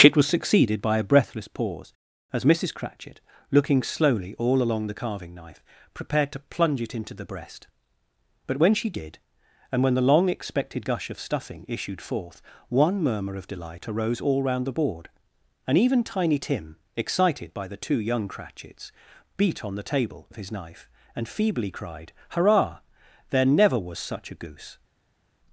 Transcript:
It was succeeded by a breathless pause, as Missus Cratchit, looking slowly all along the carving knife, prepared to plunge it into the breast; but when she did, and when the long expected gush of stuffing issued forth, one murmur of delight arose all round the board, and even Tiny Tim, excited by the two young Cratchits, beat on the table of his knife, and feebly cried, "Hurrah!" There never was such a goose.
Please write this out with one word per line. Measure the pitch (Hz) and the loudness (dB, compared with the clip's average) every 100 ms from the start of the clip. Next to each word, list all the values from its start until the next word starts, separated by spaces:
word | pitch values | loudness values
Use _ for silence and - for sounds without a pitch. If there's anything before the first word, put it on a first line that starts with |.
It | 151 | 8
was | 147 135 | 6 2
succeeded | 170 - 208 117 107 | 0 2 4 4 2
by | 110 110 | 0 0
a | |
breathless | 101 139 - 110 - | 4 4 4 -8 -12
pause, | - 110 80 82 _ _ _ _ | -6 -6 -6 -12 _ _ _ _
as | 120 | 0
Missus | 127 165 180 | 2 2 0
Cratchit, | - - _ - - _ - _ | -6 -10 _ -18 -18 _ -20 _
looking | 139 139 135 | 2 4 2
slowly | - - 156 113 92 - | 0 0 2 2 -4 -4
all | 120 131 | 0 2
along | 120 110 107 | 0 -2 -4
the | |
carving | 104 120 101 87 | -6 -6 -8 -10
knife, | 87 82 - _ - _ | -14 -18 -20 _ -20 _
prepared | - - 151 143 | -14 -2 0 0
to | 139 | -4
plunge | _ - 165 135 | _ 0 0 2
it | 117 | -4
into | 113 110 | -6 -8
the | 101 | -10
breast; | 95 92 - - - _ _ _ _ _ _ _ - | -10 -10 -12 -18 -20 _ _ _ _ _ _ _ -6
but | 139 | 4
when | 175 | 4
she | 214 220 | 4 -2
did, | 101 78 - _ _ _ _ _ | -6 -10 -14 _ _ _ _ _
and | 123 | 2
when | 131 | 2
the | 127 127 | 4 6
long | 156 185 | 6 4
expected | - - - 131 127 | -2 -4 -4 -4 -6
gush | 107 117 - | -4 -4 -4
of | 101 | -10
stuffing | - 143 - 87 - | -6 -6 -6 -14 -8
issued | 117 - 95 | -8 -6 -10
forth, | - 120 90 - - - _ | -4 -4 -4 -16 -20 -20 _
one | 123 160 202 | 2 4 2
murmur | 151 107 98 | 0 0 -4
of | 98 - | -6 -8
delight | 90 82 85 - | -10 -10 -10 -6
arose | 110 110 120 | -2 -2 0
all | 127 135 | 0 0
round | 135 127 | 0 -2
the | 127 135 | -2 -2
board, | 143 82 - _ _ _ _ _ - | -2 -4 -14 _ _ _ _ _ 2
and | 147 | 4
even | 240 254 | 4 2
Tiny | 226 196 170 147 | 0 0 2 0
Tim, | - 123 80 78 _ | 0 -4 -4 -16 _
excited | - - - 185 - 82 | -8 -4 2 2 0 -8
by | - 95 | -8 -8
the | |
two | 101 - 135 | -10 -2 -2
young | 107 120 98 | 0 -2 -4
Cratchits, | - 85 - - - - _ - - _ | -8 -14 -16 -20 -18 -20 _ -20 -20 _
beat | - 196 - | 0 0 0
on | 107 | -6
the | 98 | -6
table | - 139 113 78 - | -2 -2 -2 -6 -16
of | - | -12
his | 98 | -8
knife, | 104 82 82 - _ _ - | -8 -10 -16 -20 _ _ -8
and | 113 | -6
feebly | - 220 143 101 | 0 0 0 -4
cried, | - 90 78 80 _ - | -6 -10 -10 -14 _ -6
"Hurrah!" | 170 190 214 87 - _ _ _ _ _ | 2 4 4 2 -4 _ _ _ _ _
There | 135 131 | 2 4
never | 151 202 123 | 6 6 4
was | 87 85 | -4 -10
such | - - - | -8 -8 -8
a | 92 | -12
goose. | 82 76 - - _ _ _ _ _ _ _ | -12 -12 -18 -20 _ _ _ _ _ _ _